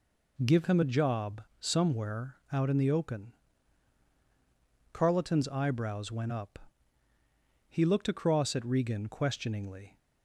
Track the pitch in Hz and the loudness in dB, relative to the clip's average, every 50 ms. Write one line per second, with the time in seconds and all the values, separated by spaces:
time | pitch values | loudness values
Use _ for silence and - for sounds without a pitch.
0 | _ _ _ _ _ _ _ - 127 117 156 170 160 - 185 170 165 135 120 139 | _ _ _ _ _ _ _ -2 4 4 4 4 6 4 4 4 4 4 2 2
1 | 156 135 120 113 104 104 104 110 - _ _ _ - - - 170 175 175 131 113 | 2 2 0 -2 -4 -6 -8 -12 -16 _ _ _ -6 0 2 4 4 4 2 0
2 | 107 104 107 113 123 131 - _ _ _ 143 135 135 139 139 139 135 135 147 165 | -2 -4 -4 -6 -8 -10 -12 _ _ _ -2 0 0 2 2 2 4 4 2 0
3 | 160 - 120 101 98 117 - _ _ _ _ _ _ _ _ _ _ _ _ _ | 0 -4 -8 -8 -10 -14 -20 _ _ _ _ _ _ _ _ _ _ _ _ _
4 | _ _ _ _ _ _ _ _ _ _ _ _ _ _ _ _ _ _ - - | _ _ _ _ _ _ _ _ _ _ _ _ _ _ _ _ _ _ -2 0
5 | 170 170 175 180 165 - 170 156 131 139 135 135 139 143 135 117 113 107 104 104 | 2 2 2 2 0 2 0 0 0 0 -2 0 0 0 0 -2 -4 -4 -4 -6
6 | 104 - 113 113 117 117 123 113 101 _ _ - - - _ _ _ _ _ _ | -8 -6 -6 -4 -4 -4 -4 -6 -8 _ _ -20 -20 -20 _ _ _ _ _ _
7 | _ _ _ _ _ _ _ _ _ _ _ _ _ _ - 165 165 165 196 208 | _ _ _ _ _ _ _ _ _ _ _ _ _ _ 0 2 2 2 2 0
8 | - - 175 - - 170 156 151 139 - - 135 117 120 127 131 127 117 117 101 | 0 -4 -6 -2 0 2 2 2 0 0 -4 -6 -2 0 0 0 0 -2 -4 -4
9 | 104 110 - - 147 139 - - - 120 107 104 101 98 95 95 101 101 _ _ | -4 -8 -4 -2 -2 -2 -2 -4 -6 -4 -4 -4 -6 -8 -12 -14 -16 -18 _ _
10 | _ _ _ _ | _ _ _ _